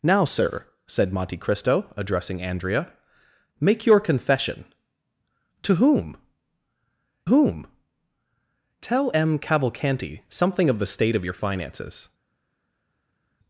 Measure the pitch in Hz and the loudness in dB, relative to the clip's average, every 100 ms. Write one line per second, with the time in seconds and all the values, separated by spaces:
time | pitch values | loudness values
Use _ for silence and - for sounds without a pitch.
0 | 156 202 175 - 90 - - _ _ - | 2 2 2 0 -2 -2 -14 _ _ -2
1 | 98 92 92 85 - 104 - 151 - - | 0 0 -4 -6 -4 -2 0 0 -2 -8
2 | 98 90 - 92 90 90 92 113 175 _ | -2 -2 -2 -6 -4 -4 -2 -2 -4 _
3 | _ _ _ _ _ _ 165 233 - 208 | _ _ _ _ _ _ 0 2 4 4
4 | 202 135 - 135 - - - _ _ _ | 4 0 2 0 0 -8 -16 _ _ _
5 | _ _ _ _ _ _ - 175 269 269 | _ _ _ _ _ _ 0 2 4 2
6 | 80 - _ _ _ _ _ _ _ _ | -2 -14 _ _ _ _ _ _ _ _
7 | _ _ - 269 277 80 - _ _ _ | _ _ 2 4 4 0 -14 _ _ _
8 | _ _ _ _ _ _ _ _ - 254 | _ _ _ _ _ _ _ _ -2 0
9 | 277 156 160 151 - 156 127 - 143 131 | 2 2 2 0 0 0 0 0 -2 -2
10 | 76 73 _ - 180 190 165 110 98 - | -4 -10 _ -2 0 2 2 2 -2 0
11 | 113 110 90 - 101 95 71 - - - | 0 0 -4 -4 -4 -4 -6 -10 -12 -12
12 | - _ _ _ _ _ _ _ _ _ | -18 _ _ _ _ _ _ _ _ _
13 | _ _ _ _ | _ _ _ _